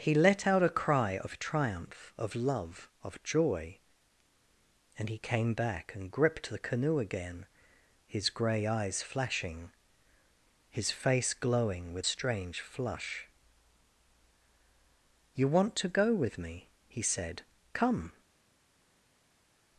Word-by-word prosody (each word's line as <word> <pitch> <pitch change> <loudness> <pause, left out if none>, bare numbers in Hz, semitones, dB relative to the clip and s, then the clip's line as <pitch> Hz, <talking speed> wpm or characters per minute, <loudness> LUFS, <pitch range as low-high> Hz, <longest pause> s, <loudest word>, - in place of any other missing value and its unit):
He 155 - +3
let 195 +6 +7
out 190 -1 +6
a 170 - +7
cry 130 - +2
of - - -9
triumph, 120 - -3
of 110 -1 -5
love, 120 -9 -3
of - - -11
joy; 95 - +1 1.2
and 110 0 -4
he 110 -1 -6
came 115 0 0
back 115 0 -3
and 95 -4 -10
gripped 155 - +2
the - - -8
canoe 140 +5 +1
again, 90 -6 -5 0.6
his - - +1
gray 110 -2 0
eyes 105 -3 0
flashing, 95 -10 -3 1.0
his - - 0
face 130 -2 +3
glowing 105 -9 0
with 90 +1 -3
strange 95 -10 -1
flush. - - -6 2.1
"You 135 +1 +3
want 185 +8 +4
to 190 +1 +2
go 225 +3 +5
with 120 - -1
me?" 85 +1 -11 0.2
he - - -8
said. - - 0 0.3
"Come!" - - +1
115 Hz, 120 wpm, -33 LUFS, 95-150 Hz, 2.1 s, let